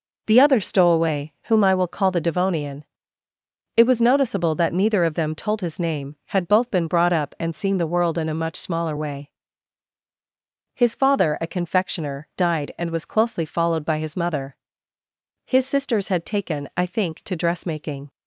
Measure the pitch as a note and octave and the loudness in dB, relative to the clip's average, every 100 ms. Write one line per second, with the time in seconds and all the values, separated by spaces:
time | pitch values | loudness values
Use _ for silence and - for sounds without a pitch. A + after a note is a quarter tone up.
0 | _ _ - A3 C#4+ B3 - G3 F3 E3 | _ _ 2 6 6 4 2 2 4 4
1 | E3 D3 D3 _ - A3 G3 F#3 F3+ - | 0 -2 -6 _ 0 2 4 2 -2 0
2 | F#3+ F3 D#3+ E3 F#3+ E3 D3 C#3 - _ | 0 0 0 0 -2 -2 -4 -8 -14 _
3 | _ _ _ _ _ _ _ - A#3 A#3 | _ _ _ _ _ _ _ 2 4 6
4 | A#3 C#4 C4 F#3+ E3 D#3 C3+ F#3 G#3 G#3 | 4 4 2 0 0 0 0 2 2 2
5 | E3+ D3+ D#3 D#3 - G#3+ F3 - E3+ D3+ | 0 0 -4 -2 -4 -2 -4 -4 -4 -4
6 | C#3 - _ G3 F3 G#3+ B3 F#3 E3 E3+ | -6 -12 _ -2 2 2 2 -2 0 2
7 | F3 E3 C#3+ - E3 - F#3+ G3 D#3+ F3 | 2 0 -2 -6 -6 -2 -2 0 0 0
8 | F3 E3 D#3+ D#3+ E3 - - E3 E3 D3+ | 0 0 -2 -2 -4 -6 -4 -4 -2 -4
9 | D3+ C#3 C#3+ _ _ _ _ _ _ _ | -6 -8 -12 _ _ _ _ _ _ _
10 | _ _ _ _ _ _ _ _ A#3+ - | _ _ _ _ _ _ _ _ 0 2
11 | C4+ C4 D#3+ D3+ D#3+ F#3 F3 F#3 F#3+ - | 2 2 0 0 -4 -4 0 -2 -2 -6
12 | D3 C#3 D3+ - F3 D#3+ C#3+ - E3+ D#3+ | -4 -6 -10 -2 0 0 -4 -6 -4 -4
13 | - G#3+ A3+ - D#3+ - E3+ E3 D3+ D#3 | -2 0 0 -2 -4 -2 0 0 -2 -2
14 | D#3 - E3+ D#3 C3+ - _ _ _ _ | -2 -2 -2 -2 -6 -12 _ _ _ _
15 | _ _ _ _ _ C4 B3 C#4 - A3 | _ _ _ _ _ 0 2 -2 0 -2
16 | F#3+ F3+ - G#3 - D3+ C#3+ - F3+ - | 0 -2 -2 -4 -2 -4 -4 -4 -4 -2
17 | F3+ D#3+ - E3+ E3+ F3 F3 D#3 - C#3 | -4 -4 -8 -2 -2 -2 -4 -6 -6 -8
18 | C#3+ _ | -10 _